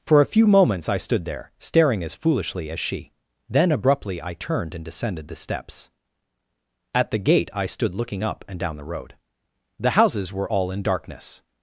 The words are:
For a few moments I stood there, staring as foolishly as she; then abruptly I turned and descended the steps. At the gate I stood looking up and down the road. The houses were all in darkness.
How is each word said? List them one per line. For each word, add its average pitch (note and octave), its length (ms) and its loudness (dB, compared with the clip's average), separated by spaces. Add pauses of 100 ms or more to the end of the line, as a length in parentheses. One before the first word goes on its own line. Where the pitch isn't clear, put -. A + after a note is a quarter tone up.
For D3+ 140 6
a C#3+ 120 4
few A3 160 6
moments E3+ 420 4
I G2+ 80 2
stood F#2+ 280 0
there, D2 340 -8
staring C3+ 440 2
as E2 120 -4
foolishly F#2+ 540 -2
as D#2+ 100 -6
she; D2+ 320 -6 (380)
then D#3+ 220 4
abruptly G#2+ 500 0
I F2 120 -6
turned F2+ 400 -4
and E2 100 -8
descended D#2+ 440 -4
the D2+ 80 -10
steps. - 540 -6 (1040)
At B2 180 0
the A2 80 -2
gate A#2+ 340 2
I G2 120 -4
stood F#2 300 -2
looking G2+ 280 -6
up G#2+ 240 -6
and F#2 120 -10
down E2 180 -4
the D2 60 -12
road. D2 320 -8 (640)
The A#2 120 2
houses A2 420 2
were F#2+ 160 -4
all F#2+ 240 0
in G2 120 -4
darkness. - 600 -4 (200)